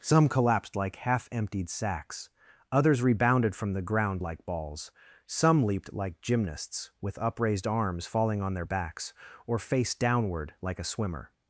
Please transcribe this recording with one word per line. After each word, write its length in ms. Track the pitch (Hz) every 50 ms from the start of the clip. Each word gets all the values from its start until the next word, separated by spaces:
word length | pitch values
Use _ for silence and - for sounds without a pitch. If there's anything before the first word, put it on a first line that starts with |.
| -
Some 260 | - 151 160 156 139
collapsed 460 | - 135 120 120 113 101 - - -
like 200 | 101 98 98 -
half 340 | - - 123 127 120 - -
emptied 380 | 120 120 107 101 - 98 90 -
sacks; 640 | - - 113 104 90 76 - _ - - - - _ _ _ - - _ _ _
others 320 | - 139 143 156 147 120 123
rebounded 520 | 131 117 95 120 120 127 127 117 107 95
from 180 | - 110 101 95
the 100 | 98 90
ground 400 | 90 107 110 107 101 95 87
like 240 | 87 85 82 - _
balls; 480 | - 87 82 78 76 73 76 - - _ _ - - - _ _
some 380 | - - - - 160 160 156 120
leaped 260 | 104 101 95 - -
like 300 | - 104 98 95 85 _
gymnasts, 720 | - - 120 117 107 85 76 - - - - - - - _ _
with 180 | - 101 - -
upraised 480 | 110 113 - - 117 110 107 95 92
arms, 400 | 113 107 113 110 95 90 85 -
falling 340 | - - 113 113 110 107 101
on 120 | 98 95 95
their 100 | 90
backs, 540 | 85 85 92 95 87 80 - - - - _ - - - - - -
or 100 | - 120
face 380 | 107 - - 143 131 120 - -
downward, 580 | _ 123 120 120 120 113 98 87 80 76 80 - _
like 200 | - 92 90 -
a 40 | 85
swimmer. 480 | - - - 110 95 82 67 55 - _ _ _